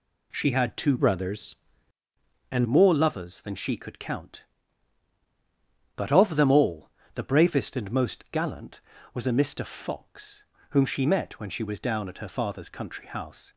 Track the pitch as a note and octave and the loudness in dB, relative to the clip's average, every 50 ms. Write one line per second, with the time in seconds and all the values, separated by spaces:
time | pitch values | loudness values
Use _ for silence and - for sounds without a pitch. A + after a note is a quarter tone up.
0 | _ _ _ _ _ _ - - - C#3+ A#2+ C3 B2+ A2 - - - D3 C3+ - | _ _ _ _ _ _ -10 -2 -2 0 2 2 0 0 -2 0 2 2 2 4
1 | D3 A#2 F#2+ F2+ F#2+ F#2 G#2 - - - - _ _ _ _ _ _ _ _ _ | 4 2 2 2 -2 -4 -4 -6 -8 -10 -12 _ _ _ _ _ _ _ _ _
2 | _ _ _ _ _ _ _ _ _ _ C3 B2 B2 A2+ A#2+ E3 G3 F#3+ E3+ C#3 | _ _ _ _ _ _ _ _ _ _ 0 0 2 4 6 6 8 8 6 4
3 | D#3 D#3 - G#2 F2 F2+ - - _ G#2 G2 - - - A#2+ - - A2 - _ | 2 0 0 -4 -10 -10 -14 -12 _ -8 -8 -6 -4 -4 -4 -4 -6 -14 -14 _
4 | - - C#3 F2+ D#2+ - - - _ _ _ _ _ _ _ _ _ _ _ _ | -8 -6 -6 -6 -8 -12 -20 -20 _ _ _ _ _ _ _ _ _ _ _ _
5 | _ _ _ _ _ _ _ _ _ _ _ _ _ _ _ _ _ _ _ - | _ _ _ _ _ _ _ _ _ _ _ _ _ _ _ _ _ _ _ -6
6 | G2+ G2+ C3+ E3+ G#3+ F#3 D#3+ C#3+ D3 C3+ C3+ D3 C3 G2 E2 D#2 - _ _ _ | -2 4 6 6 6 6 4 4 4 6 6 6 4 4 -2 -6 -14 _ _ _
7 | _ _ _ - G#2+ - C3 D3+ E3+ E3 - C3+ - - - B2+ G#2+ F#2+ A2 C3 | _ _ _ -8 -4 2 4 4 4 4 4 0 -2 -2 -6 -6 -6 -2 0 0
8 | B2+ A2 - - - _ - D#3 E3 D#3 F2 - - - - - _ _ - - | 0 0 -4 -12 -16 _ -4 -4 -2 -2 -4 -8 -12 -16 -18 -20 _ _ -20 -20
9 | - - _ B2+ G#2 B2+ A#2 B2+ C#3+ - - - A#2 - - - - - - - | -20 -10 _ -4 -2 0 2 2 2 0 -2 -8 -10 -10 -12 -10 -8 -8 -8 -8
10 | _ _ _ - - - - - _ _ _ _ _ _ - C#3 C3+ - - - | _ _ _ -20 -18 -18 -18 -20 _ _ _ _ _ _ 2 2 2 2 0 0
11 | C3 C#3+ - - - - - - G#2+ G2+ - - A2 G#2 G#2 G2+ - B2 A2+ A2 | 2 2 2 0 0 -6 -10 -10 -10 -8 -6 -6 -4 -6 -6 -4 -2 -2 -2 -2
12 | G2+ F#2 F2+ - G#2+ F#2+ - - A#2 G#2 G2 G2 E2+ - - - A#2 - - - | -4 -6 -8 -10 -12 -8 -4 -4 -4 -4 -4 -8 -12 -14 -10 -10 -10 -8 -10 -14
13 | - - - A2+ E2+ D#2 C#2+ - - - _ | -14 -10 -10 -10 -10 -10 -14 -20 -20 -20 _